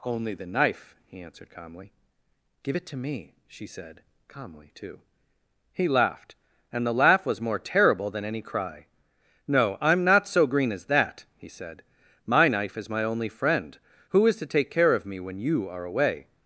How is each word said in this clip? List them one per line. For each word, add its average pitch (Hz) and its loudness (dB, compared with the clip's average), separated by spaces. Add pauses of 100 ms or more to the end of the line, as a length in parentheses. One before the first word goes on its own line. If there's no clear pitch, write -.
"Only 113 -4
the 90 -10
knife," 113 -2 (100)
he 95 -16
answered - -18
calmly. 85 -16 (680)
"Give 135 -4
it 175 -6
to 143 -10
me," 127 -8 (140)
she - -14
said, 82 -16 (260)
calmly 80 -16
too. - -14 (720)
He 180 -2
laughed, 120 0 (340)
and 120 -2
the 117 0
laugh 151 4
was 107 -2
more 110 -2
terrible 107 2
than 101 -6
any 110 -6
cry. 87 -8 (580)
"No; 120 2
I'm 175 2
not 196 4
so 160 4
green 131 2
as 92 -8
that," 139 0 (100)
he - -18
said. 82 -14 (420)
"My 143 4
knife 104 -2
is 104 -10
my 110 -2
only 113 -2
friend! 113 -4 (320)
Who 208 4
is 220 2
to 147 -8
take 147 0
care 165 4
of 98 -2
me 95 -8
when 95 -8
you 120 -2
are 87 -8
away? 90 -2 (180)